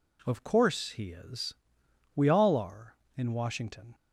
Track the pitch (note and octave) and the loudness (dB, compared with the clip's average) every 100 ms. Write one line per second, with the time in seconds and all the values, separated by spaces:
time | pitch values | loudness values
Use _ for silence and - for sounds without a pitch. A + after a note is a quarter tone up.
0 | _ _ - A#2+ - A3 A#3 - - - | _ _ -6 -6 0 4 4 0 -10 -10
1 | G2 F2 G#2+ A2+ - - _ _ _ _ | -10 -12 -16 -10 -10 -12 _ _ _ _
2 | _ - C#3+ F3+ G#3+ C#3 F2+ G#2 A2+ _ | _ 2 4 6 4 2 -2 -14 -20 _
3 | _ - A#2+ A#2 A#2 - A2+ - A2+ A#2 | _ -6 -4 -2 -4 -4 -10 -12 -20 -20
4 | _ | _